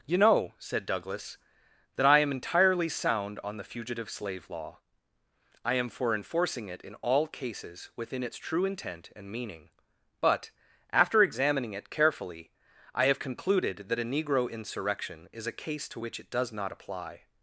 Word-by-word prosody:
'You 180 - +1
know,' 215 +2 +6
said - - -4
Douglas, - - -4 0.6
'that 135 - +2
I 145 +2 +10
am 150 -1 +2
entirely 175 +6 +4
sound 105 -7 -1
on 105 +1 -6
the 100 - -7
Fugitive 115 +2 -7
Slave 95 -4 -6
Law. - - -9 0.8
I 120 +2 +2
am 125 -1 +1
for 115 0 0
enforcing 120 - -1
it 90 - -9
in 100 - -13
all 135 +7 +2
cases 115 - -8
within 125 +2 -5
its 120 - -5
true 175 +4 0
intent 90 - -6
and 100 -1 -13
meaning; 105 -9 -8 0.5
but, - - +3 0.4
after 220 - +7
examining 140 - +3
it 100 - -9
carefully, 90 - +1 0.5
I 125 - +4
have 140 0 +5
concluded 130 - -1
that 115 - +1
a 120 +1 -2
negro 140 -4 +1
insurrection 100 -6 -5
is 115 -1 -9
a 120 - -3
case 150 -2 -5
to - - -10
which 115 0 -6
it - - -20
does 125 -1 -1
not 100 -3 -4
apply.'" - - -9
120 Hz, 170 wpm, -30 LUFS, 105-145 Hz, 0.8 s, I